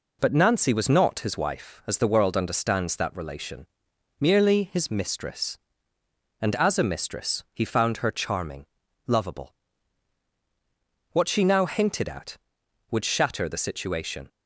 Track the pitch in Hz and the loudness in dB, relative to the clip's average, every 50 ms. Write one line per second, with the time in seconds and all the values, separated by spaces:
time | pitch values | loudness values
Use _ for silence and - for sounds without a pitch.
0 | _ _ _ _ - 127 120 147 175 214 240 - - 139 113 110 104 - 135 175 | _ _ _ _ 0 2 4 4 4 4 4 2 2 2 2 2 2 4 4 4
1 | 185 - - - - 107 - - 76 73 67 - - - - - _ - 101 - | 4 2 0 -4 -8 -6 -4 -2 -4 -4 -4 -8 -12 -20 -20 -14 _ -6 -2 0
2 | 120 104 107 110 101 95 90 98 90 85 - - - 117 101 95 90 85 - - | 2 4 4 4 4 4 2 0 -2 -2 -4 -4 0 0 0 0 0 -2 -2 -4
3 | 87 - - 90 82 76 73 76 - - 78 62 - _ _ _ _ _ _ _ | -4 -4 -4 -8 -8 -8 -8 -10 -10 -12 -12 -14 -14 _ _ _ _ _ _ _
4 | _ _ _ _ 143 160 196 202 208 202 202 208 202 - - 180 156 - 110 101 | _ _ _ _ 2 4 4 6 6 4 4 2 0 -2 -4 -6 -4 -2 -4 -4
5 | 92 - - - - 67 - - - - - _ _ _ _ _ _ _ _ _ | -4 -4 -6 -8 -8 -10 -8 -8 -8 -8 -8 _ _ _ _ _ _ _ _ _
6 | _ _ _ _ _ _ _ _ 110 107 - - 156 196 196 - 151 101 82 - | _ _ _ _ _ _ _ _ -2 -2 0 2 2 2 2 2 0 0 0 -4
7 | - - - 60 - - - - - _ _ - 113 - - 123 117 117 113 - | -6 -8 -8 -8 -6 -6 -8 -8 -10 _ _ -4 -4 0 2 2 2 2 0 0
8 | - 113 - - - - 107 92 87 76 69 69 76 _ _ _ _ _ _ _ | -2 -4 -2 -4 -4 -4 -2 -4 -4 -6 -10 -12 -16 _ _ _ _ _ _ _
9 | _ - 120 113 98 95 71 - 67 - _ _ _ _ _ _ _ _ _ _ | _ 0 0 0 0 -2 -10 -12 -14 -16 _ _ _ _ _ _ _ _ _ _
10 | _ _ _ _ _ _ _ _ _ _ _ _ _ _ _ _ _ _ _ _ | _ _ _ _ _ _ _ _ _ _ _ _ _ _ _ _ _ _ _ _
11 | _ _ _ 165 170 - - 208 190 185 196 190 185 160 - - 214 214 - - | _ _ _ 0 0 2 2 4 4 4 4 4 2 0 2 0 0 0 0 -2
12 | 90 78 69 67 - - - _ _ _ _ _ _ _ _ _ _ _ - 110 | -4 -6 -6 -12 -14 -16 -18 _ _ _ _ _ _ _ _ _ _ _ -2 -2
13 | - - - - 156 135 - - 92 76 69 - - 101 - - - 95 87 82 | -2 -2 0 2 0 0 2 -4 -4 -2 -2 -6 -6 -6 -8 -6 -4 -4 -4 -4
14 | 82 - - 73 69 - _ _ _ | -4 -6 -10 -10 -12 -14 _ _ _